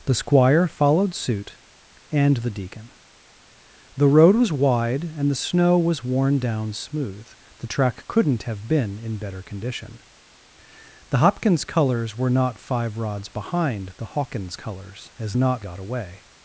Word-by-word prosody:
The 130 - +2
squire 140 +7 +5
followed 160 +6 +2
suit 105 -10 -5 0.5
and 140 -2 +3
the 120 +1 -4
deacon. 105 +3 -12 1.1
The 145 +1 +4
road 160 +7 +8
was 240 -3 +3
wide 135 +2 0
and 145 0 +1
the 140 - 0
snow 175 +5 +3
was 165 -5 0
worn 135 +2 +1
down 110 -3 -3
smooth. 115 -4 -7 0.3
The 120 - -9
track 125 0 -1
couldn't 145 - +1
have 110 -3 -8
been 115 -9 -1
in 115 -1 -7
better 100 -3 -9
condition. 110 +5 -9 1.1
The - - +2
Hopkins 195 - +3
colors 120 -8 0
were 130 0 0
not 130 0 +1
five 120 -4 -4
rods 105 -3 -6
behind 130 - -4
the 115 - -8
Hawkins 110 -9 -6
colors 95 -1 -12
as 110 -1 -6
not 125 -3 +1
got 100 -3 -12
away. 100 -3 -8
125 Hz, 150 wpm, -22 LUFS, 110-145 Hz, 1.1 s, road